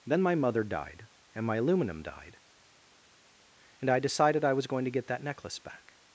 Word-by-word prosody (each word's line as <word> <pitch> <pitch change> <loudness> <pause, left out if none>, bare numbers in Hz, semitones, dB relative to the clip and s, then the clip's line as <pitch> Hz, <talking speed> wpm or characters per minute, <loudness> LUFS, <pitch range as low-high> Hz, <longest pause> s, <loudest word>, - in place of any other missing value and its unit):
"Then 160 +5 +2
my 180 -1 +4
mother 120 -8 +2
died, 105 - -8 0.3
and 110 +1 -4
my 110 -1 0
aluminum 115 - +1
died, - - -15 1.4
and 130 - -2
I 125 0 +5
decided 150 +2 +3
I 140 - +5
was 135 0 0
going 130 -1 -2
to 130 - -2
get 125 -2 -3
that 125 +2 -4
necklace 145 -1 -7
back. - - -18
130 Hz, 185 wpm, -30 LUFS, 120-150 Hz, 1.4 s, I